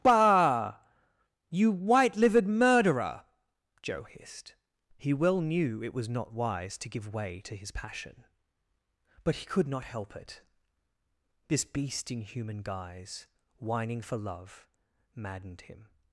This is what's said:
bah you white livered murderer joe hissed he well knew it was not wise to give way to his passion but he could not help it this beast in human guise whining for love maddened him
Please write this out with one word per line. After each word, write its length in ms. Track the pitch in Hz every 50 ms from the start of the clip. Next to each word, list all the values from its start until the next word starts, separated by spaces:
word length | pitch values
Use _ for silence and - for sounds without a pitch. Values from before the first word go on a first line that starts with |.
| _
bah 760 | 262 233 220 220 214 196 185 175 147 127 117 107 104 - - _ _ _ _ _ _ _ _ _ _ _ _ _ _
you 220 | 160 180 214 226
white 440 | 202 175 185 208 240 262 269 233 185
livered 320 | 208 226 240 196 240 190
murderer 760 | 196 214 220 247 254 254 240 220 190 143 123 104 82 60 - _ _ _ _ _ _ _ _ _ _ _ _
joe 220 | - - 98 71 117
hissed 520 | - - - - - - - - - _ _ _ _ _ _ _ _ -
he 160 | _ - 139 143
well 280 | 135 160 180 190 190
knew 420 | - 233 160 180 165 123 110 110 113
it 100 | 117 -
was 140 | 127 113 110
not 240 | 120 123 110 - 113
wise 440 | 113 120 117 101 87 90 95 - -
to 100 | - 113
give 240 | - 120 104 107 101
way 280 | 110 107 95 87 92
to 140 | - - 110
his 160 | 98 98 98
passion 560 | - - - - - - - - - - _ _ _ _ _ _ _ _ _ _ _ _ _ _ _ _ _ _ _ - _
but 140 | 165 151
he 80 | - -
could 220 | - - 196 170
not 180 | 135 135 131 -
help 300 | - 123 113 101 _ -
it 260 | - - - - - _ _ _ _ _ _ _ _ _ _ _ _ _ _ _ _ _ _ _ _ _
this 180 | _ 160 131 -
beast 460 | _ - 143 143 135 - - - -
in 100 | 127 117
human 420 | 110 - - 123 113 107 107 104 98
guise 640 | 104 98 95 90 87 90 92 92 - - - - _ _ _ _ _ _
whining 440 | _ 113 110 113 117 113 113 120 117
for 160 | 110 - 131
love 520 | 110 104 101 87 87 92 95 - - _ _ _ _ _ _ _ _ _ _ _
maddened 460 | 120 107 98 92 95 98 95 90 -
him 280 | - - - - 110 _ _ _ _ _